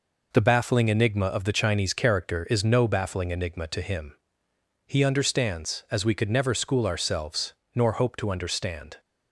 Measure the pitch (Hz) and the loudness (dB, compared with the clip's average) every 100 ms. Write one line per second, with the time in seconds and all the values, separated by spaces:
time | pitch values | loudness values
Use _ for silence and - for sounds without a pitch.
0 | _ _ _ 127 110 120 - 123 113 107 | _ _ _ 4 6 4 2 2 4 4
1 | 120 104 95 107 98 - 113 104 95 - | 2 2 -2 0 -2 0 0 0 -2 0
2 | 123 98 - 85 85 110 110 123 120 98 | 2 0 -2 -6 -2 0 2 2 2 0
3 | 95 95 90 87 87 87 80 - 87 90 | -2 -4 -4 -4 -4 -6 -6 -6 -4 -6
4 | 76 - _ _ _ _ _ _ _ 139 | -8 -18 _ _ _ _ _ _ _ 2
5 | 135 135 135 - 117 85 85 - _ 113 | 2 2 0 0 -2 -2 -6 -10 _ -2
6 | 107 104 101 120 131 117 - 131 104 85 | 0 0 0 0 0 -2 0 0 0 -2
7 | - 87 78 - - _ _ 120 117 101 | -2 -4 -4 -6 -8 _ _ 0 2 2
8 | 123 - 104 90 90 - 95 80 73 - | -2 0 -4 -4 -4 -4 -4 -8 -14 -20
9 | _ _ _ | _ _ _